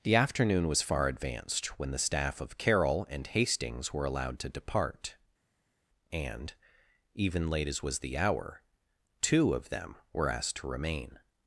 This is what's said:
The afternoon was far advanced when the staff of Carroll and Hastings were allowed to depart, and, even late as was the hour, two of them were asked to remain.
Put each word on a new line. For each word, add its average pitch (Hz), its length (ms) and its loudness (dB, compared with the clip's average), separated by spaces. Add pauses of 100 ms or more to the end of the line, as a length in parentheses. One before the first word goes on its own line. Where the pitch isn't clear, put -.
The 107 120 6
afternoon 107 520 4
was 76 140 2
far 73 260 2
advanced - 680 -6
when 67 140 -2
the 65 80 -2
staff 71 420 0
of - 160 -10
Carroll 90 520 4
and 71 180 -6
Hastings 65 680 -2
were 71 120 -2
allowed 67 340 -2
to - 100 -6
depart, - 680 -4 (960)
and, 65 420 -6 (600)
even 85 340 0
late 76 200 0
as 73 140 -4
was 69 160 -4
the 65 180 -6
hour, 80 460 0 (580)
two 151 320 4
of 64 160 -2
them - 280 -8 (180)
were 76 160 2
asked - 300 -2
to - 100 -8
remain. 69 500 -4 (300)